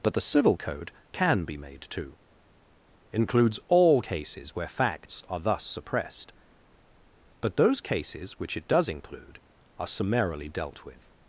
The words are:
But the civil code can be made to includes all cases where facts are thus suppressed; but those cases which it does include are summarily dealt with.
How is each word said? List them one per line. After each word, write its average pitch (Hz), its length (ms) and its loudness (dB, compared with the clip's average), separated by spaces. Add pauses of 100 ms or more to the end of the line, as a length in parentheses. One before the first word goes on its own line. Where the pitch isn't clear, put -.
But 107 100 2
the - 80 0
civil 202 360 6
code - 340 -8 (200)
can 131 340 2
be 76 120 -8
made 71 240 -14 (100)
to 71 260 -8 (920)
includes 113 560 2
all 170 340 6
cases 76 540 -8
where 85 140 -6
facts - 600 -4
are 90 120 -4
thus 104 240 -2
suppressed; - 680 -6 (1080)
but 107 140 -2
those 233 260 4
cases - 560 -6
which - 180 -6
it 82 120 -8
does 165 200 2
include - 520 -10 (380)
are 87 100 -4
summarily 95 600 0
dealt 78 380 -8
with. 65 240 -20 (200)